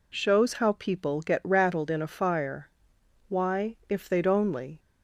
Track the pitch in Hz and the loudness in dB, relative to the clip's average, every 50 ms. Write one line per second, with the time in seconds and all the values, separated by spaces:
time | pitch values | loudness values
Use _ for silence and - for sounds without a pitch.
0 | _ _ - - - 214 196 208 233 240 - - 240 214 202 _ - 208 185 180 | _ _ -8 -4 2 4 4 4 4 2 2 0 0 0 0 _ -4 -4 -4 -2
1 | - 147 143 151 151 - 170 - - 180 190 190 190 180 175 165 151 151 160 156 | -2 -4 -4 -2 -2 -2 -2 -2 0 2 2 4 4 2 0 -2 -2 -2 -2 -4
2 | 156 160 - - 196 180 175 160 143 135 139 143 147 _ _ _ _ _ _ _ | -4 -6 -4 -2 -2 0 0 -2 -4 -4 -8 -10 -14 _ _ _ _ _ _ _
3 | _ _ _ _ _ _ 196 185 180 185 190 190 208 220 226 _ _ - 208 196 | _ _ _ _ _ _ -2 -2 0 0 -2 -2 -4 -4 -8 _ _ -6 -6 -6
4 | - - 185 175 170 185 190 208 208 202 156 123 127 139 160 - _ _ _ _ | -2 0 0 2 4 4 2 2 2 0 -2 -4 -8 -10 -14 -18 _ _ _ _